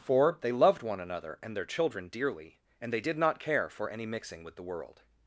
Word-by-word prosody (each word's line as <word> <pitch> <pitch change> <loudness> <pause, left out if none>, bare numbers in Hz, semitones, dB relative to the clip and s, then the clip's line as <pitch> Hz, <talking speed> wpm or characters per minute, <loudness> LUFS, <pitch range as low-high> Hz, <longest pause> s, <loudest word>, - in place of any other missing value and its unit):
For 140 +6 +5
they 120 - 0
loved 160 +11 +7
one 110 -4 -4
another 85 -3 -8
and 110 -1 -9
their - - -3
children 125 - -1
dearly, 110 - -4 0.2
and 120 0 -8
they 115 - +1
did 160 +6 -2
not 160 -1 +3
care 155 -2 +1
for 105 - -6
any 110 +2 -7
mixing 110 -6 -8
with 80 - -15
the - - -14
world. 90 0 -9
115 Hz, 230 wpm, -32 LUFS, 90-140 Hz, 0.2 s, loved